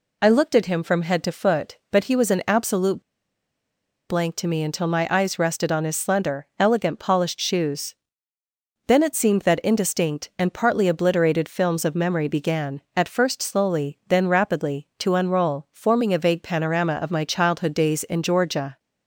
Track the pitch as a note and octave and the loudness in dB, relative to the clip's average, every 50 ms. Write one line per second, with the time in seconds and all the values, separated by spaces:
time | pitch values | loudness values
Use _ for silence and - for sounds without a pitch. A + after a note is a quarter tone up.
0 | _ _ _ _ G3+ G#3+ A3+ C4 D#4 _ - A#3 F#3+ F#3 F#3 E3 E3 - F3+ E3+ | _ _ _ _ 4 4 6 4 4 _ 2 2 2 2 -4 -4 0 0 0 0
1 | E3+ E3 F#3 E3 - F3 - - - G3+ E3+ D3 - - - _ _ _ - G3+ | 0 0 -2 -2 -2 -6 -8 0 0 0 0 0 -4 -8 -16 _ _ _ 0 0
2 | - - B3+ B3+ A#3+ G3 G3+ F#3 - - G3+ A#3 - - A3 F#3 F#3 G3 F#3+ - | 2 2 0 0 2 2 2 0 0 0 0 0 0 0 -2 0 0 0 -2 -4
3 | _ _ _ _ _ _ _ _ _ _ _ _ _ _ _ _ _ _ _ _ | _ _ _ _ _ _ _ _ _ _ _ _ _ _ _ _ _ _ _ _
4 | _ _ F3 F3 E3+ E3+ - - - F3 E3 D#3 D#3 D#3 D3+ - F3+ E3+ E3 E3 | _ _ -2 -2 -2 -2 -4 -4 -4 -2 -2 -2 -2 -4 -4 -4 -2 -2 0 -2
5 | E3 E3 F3+ F#3+ G3 F#3+ - - E3+ E3 E3 - - D#3+ E3 D#3 D#3+ D#3 D#3 - | 0 0 0 0 0 -2 0 -2 -2 -2 0 -2 -2 -2 -2 -2 -2 -4 -4 -4
6 | - - F#3+ G3 F#3+ D#3 C#3 C#3 - _ _ - F#3+ G#3+ A#3 A3+ - E3+ D3 _ | -2 0 0 0 0 -2 -6 -6 -10 _ _ 0 2 2 2 2 0 -4 -4 _
7 | - - F#3+ F#3 F3 E3+ - - - - G3 F3+ E3 D3 C#3+ D3 - - _ _ | -2 0 2 2 2 -2 -4 -6 -4 -2 -2 0 0 -2 -4 -6 -8 -12 _ _
8 | _ _ _ _ _ _ _ _ _ _ _ _ _ _ _ _ _ - A#3 C#4+ | _ _ _ _ _ _ _ _ _ _ _ _ _ _ _ _ _ 2 4 4
9 | D#4+ D#4 - - - A3 G3+ G3 - F3+ E3+ - - G#3 A3 A3 F#3+ - - - | 4 0 -2 0 2 2 2 2 2 2 0 2 2 0 0 0 0 -2 0 0
10 | F3 D#3 D3 D3 - - _ - F3+ F3+ _ - - A#3+ A#3+ A3 G3+ F3+ E3 - | -2 -2 -2 -6 -10 -14 _ -2 -2 -2 _ 0 0 0 2 2 2 0 0 2
11 | E3+ F3+ F#3 F3 E3 D#3+ D#3+ E3 D#3 - - - F#3 F3 E3 E3 - E3 D3+ E3+ | 0 2 2 4 2 2 2 0 -2 -4 -2 -2 0 0 0 0 -2 -2 -2 0
12 | E3+ F3+ F3+ E3 D3+ D3 - D3+ - E3 D#3+ D#3+ D3 C#3 C#3 D3 _ _ _ F3+ | -2 0 0 -2 -2 -2 -2 -2 -2 -2 -2 -2 -4 -6 -8 -12 _ _ _ -2
13 | F3 - - - B3 C4 - _ - - - G3 G3+ G3 F3 D#3 C#3+ C#3+ D3 _ | -2 -2 0 0 0 0 0 _ -8 -4 -2 -2 0 0 0 -2 -2 -4 -8 _
14 | _ _ F#3 F3+ F#3+ F3+ F3+ F3+ G#3 - F3 D#3 - D3 C#3+ C#3+ - _ _ _ | _ _ 0 2 2 2 2 2 2 0 -2 -2 -2 -4 -4 -6 -8 _ _ _
15 | - G3 F3+ F3+ F#3 F3+ F#3 F#3 F3+ D#3+ C#3+ C#3 - _ _ - - G#3+ A3+ A#3+ | -2 0 0 0 0 0 0 0 0 0 -2 -4 -8 _ _ -4 0 2 2 2
16 | A#3+ G#3 F#3 E3 E3 F3 E3+ E3 - - F3+ D#3+ D#3+ D#3 E3 E3+ F3 E3 D3+ D3+ | 2 0 0 2 2 0 0 0 -4 -4 -2 -2 -2 0 0 0 0 0 -2 -4
17 | - D3+ F3+ D#3 D#3 - - - F3 F3 E3+ - - D#3+ D3+ - D#3+ D#3 D#3 - | -4 -4 -2 -4 -2 -4 -2 0 0 0 0 0 -4 -4 0 0 0 0 0 -2
18 | - - F3 E3+ D#3+ - F3 F3+ F3+ D#3 - D3+ C#3 C#3 C3 _ _ _ _ _ | -4 -4 -4 -4 0 0 2 2 2 0 -2 -6 -6 -6 -12 _ _ _ _ _
19 | _ | _